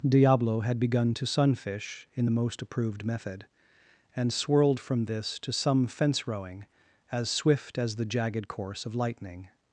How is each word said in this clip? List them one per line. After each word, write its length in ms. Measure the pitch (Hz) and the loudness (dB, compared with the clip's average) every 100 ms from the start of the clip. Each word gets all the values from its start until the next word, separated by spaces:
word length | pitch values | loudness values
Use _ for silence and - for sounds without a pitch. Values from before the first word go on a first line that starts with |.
| 139 | 6
Diablo 540 | 135 135 131 113 110 | 6 8 6 2 0
had 180 | 110 120 | -2 0
begun 340 | 120 120 117 | 0 2 2
to 140 | 113 127 | 0 -2
sunfish 800 | - 143 123 101 101 - - - | 2 4 2 -4 -8 -10 -14 -12
in 100 | - | -2
the 80 | 117 | 0
most 320 | 117 120 - | 2 -2 -4
approved 420 | 113 - 113 104 | -6 -2 -2 -4
method, 420 | 107 117 104 95 - _ _ _ _ _ _ | -6 -4 -6 -10 -16 _ _ _ _ _ _
and 180 | - 123 | -2 -2
swirled 460 | - - 147 143 131 | -2 2 4 4 2
from 280 | - 123 110 | 0 -2 0
this 340 | 110 104 - | -4 -6 -8
to 100 | - | -6
some 380 | - 147 135 123 | -2 2 2 2
fence 360 | - 147 139 | 0 0 0
rowing 420 | - 104 92 95 104 _ _ _ _ | -4 -6 -8 -12 -16 _ _ _ _
as 180 | 123 117 | -4 -2
swift 480 | - 156 143 - - | 0 4 2 0 -4
as 200 | 120 107 | -4 -2
the 80 | |
jagged 420 | 110 120 113 110 101 | -2 0 0 -4 -6
course 400 | - 95 101 117 | -8 -8 -8 -6
of 80 | |
lightning. 540 | 117 120 117 98 90 92 _ _ | -2 -4 -4 -12 -14 -16 _ _